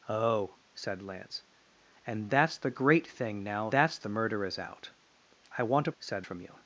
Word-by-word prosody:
'Oh!' 110 Hz, -2 st, +1 dB, 0.2 s
said 95 Hz, -1 st, -6 dB
Lance. 95 Hz, -2 st, -9 dB, 0.6 s
'And 110 Hz, -3 st, -5 dB
that's 145 Hz, +4 st, +5 dB
the 135 Hz, -, -2 dB
great 145 Hz, +5 st, +5 dB
thing 105 Hz, -5 st, -6 dB
now 105 Hz, +2 st, -3 dB
that's 150 Hz, +4 st, +5 dB
the 105 Hz, -, -8 dB
murder 110 Hz, -1 st, -1 dB
is 95 Hz, -4 st, -3 dB
out. -, -, -10 dB, 0.7 s
I -, -, +1 dB
want -, -, +3 dB
a -, -, +1 dB
said -, -, -6 dB
from 95 Hz, -2 st, -11 dB
you. 90 Hz, -, -16 dB
110 Hz, 180 wpm, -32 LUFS, 100-130 Hz, 0.7 s, that's